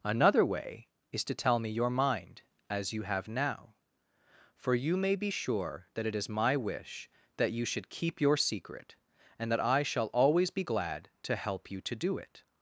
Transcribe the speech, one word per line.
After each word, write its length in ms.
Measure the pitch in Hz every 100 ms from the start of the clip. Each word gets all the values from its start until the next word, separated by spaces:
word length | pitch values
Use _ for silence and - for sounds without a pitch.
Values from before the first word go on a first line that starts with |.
Another 400 | 104 113 165 247
way 440 | 151 90 - 104 - _ _
is 120 | -
to 100 | -
tell 240 | 127 131 120
me 100 | 113
your 220 | 110 120
mind, 500 | 127 139 104 90 92 _ _ _
as 200 | 101 101
you 120 | 110
have 240 | 101 98 107
now; 480 | 117 143 - 104 _ _ _ _ _ _ - -
for 180 | _ -
you 240 | 123 139 185
may 180 | 190
be 140 | 196 208
sure 600 | - - 107 82 73 -
that 120 | - 110
it 100 | 104
is 140 | 101
my 260 | 107 117 143
wish 540 | 107 78 - - - _ _ -
that 160 | 113
you 140 | 117 117
should 240 | - -
keep 320 | - 165 -
your 160 | 143 147
secret, 580 | - 104 - 71 - - _ _ - -
and 140 | 117
that 80 | 113
I 240 | 113 139
shall 240 | 147 135 110
always 440 | 120 139 165 180
be 120 | -
glad 480 | 175 110 85 76 - _
to 120 | - 123
help 360 | 107 95 -
you 100 | 95
to 140 | - 113
do 200 | 180 139
it. 280 | - - _ _